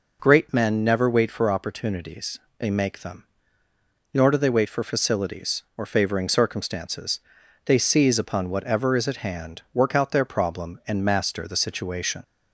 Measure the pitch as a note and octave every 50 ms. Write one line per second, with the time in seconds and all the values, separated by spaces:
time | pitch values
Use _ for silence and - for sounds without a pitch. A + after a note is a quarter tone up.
0 | _ _ _ _ - C3+ C#3+ D#3 - _ - B2 A2+ A2 G#2+ G#2+ A2 A2+ A2+ A2+
1 | B2 B2 A#2 A#2 A2+ A2 - - A#2 G#2+ G2 F#2+ - G#2+ - - - A2 G2 F2
2 | D#2+ D#2 D#2+ - - - - - _ _ _ _ A#2+ G#2+ G2+ G2+ G2 F#2+ - -
3 | - F2+ F2+ E2+ _ _ _ _ _ _ _ _ _ _ _ _ _ _ _ _
4 | _ _ - C#3 C3 C#3 D3 C#3 C#3+ C3+ A#2+ A2+ G#2+ - - - A2 - - G#2+
5 | - - A2+ G2 G2 F2 - F#2 F2+ - - - _ _ _ - G#2+ - - A2
6 | G2+ F#2+ G2+ F#2+ F#2 F#2 - - A#2 - - G#2+ - - - F2 D#2+ - - -
7 | - - - - _ _ _ _ _ _ _ _ _ - C#3 A#2+ - - - D#3
8 | C#3+ C3 A#2 A2 - - - G2 F#2 F2+ F#2 G2 G2 B2 A2+ G#2+ C3 C3 C3 B2
9 | A2+ C#3+ B2+ - - G2+ F2+ E2+ D#2+ D#2+ E2 - _ _ _ B2 C3 C3 - C#3+
10 | C#3 - - C#3+ C3 - - G#2+ F#2 E2+ E2+ F2+ E2+ E2+ F2 - _ - G#2+ G2
11 | G2 G2+ G2+ G2 F#2 - - - F2 - F2+ - - F#2 - - G2 F2+ F2+ F2+
12 | F2 - - F#2+ - _ _ _ _ _